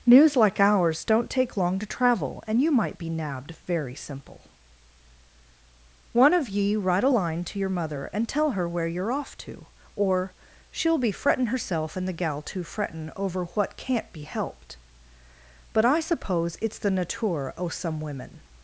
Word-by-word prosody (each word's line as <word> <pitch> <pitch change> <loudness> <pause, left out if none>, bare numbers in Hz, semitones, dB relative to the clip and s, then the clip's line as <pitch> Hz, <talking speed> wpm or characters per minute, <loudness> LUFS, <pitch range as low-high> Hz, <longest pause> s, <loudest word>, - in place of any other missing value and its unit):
News 280 +5 +9
like 215 -6 +4
ours 190 -5 +4
don't 225 +2 +3
take 255 -1 0
long 185 -1 +1
to 205 - -4
travel, 245 +3 0
and 220 +2 +2
you 310 +5 +3
might 240 -7 +2
be 165 -2 -7
nabbed 150 -2 -5
very 155 -8 -2
simple. 140 0 -11 1.7
One 260 +7 +7
of 325 -10 +2
ye 200 +1 +1
write 185 -1 +1
a 265 - +5
line 175 -10 +1
to 200 - -5
your 195 -1 -1
mother 160 -6 -4
and 220 +2 0
tell 300 +3 +1
her 180 -5 -1
where 170 -1 -2
you're 180 +7 -2
off 280 +1 -4
to, - - -12 0.3
or 185 -2 +1 0.4
she'll 330 -1 +2
be 235 -5 +1
frettin' 255 +1 +1
herself 185 -9 -2
and 185 0 -2
the 185 - -3
gal 160 -4 -2
too 180 +4 -6
frettin' 160 -5 -5
over 185 -2 -2
what 190 +4 -2
can't 255 -3 -2
be 155 - -10
helped. 145 - -7 1.0
But 220 - +4
I 280 +7 +5
suppose 180 - -1
it's 225 -1 -2
the 205 - 0
natur' 180 - -1
o' 180 0 -2
some 160 -1 -4
women.' 145 -4 -8
190 Hz, 175 wpm, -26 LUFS, 165-235 Hz, 1.7 s, News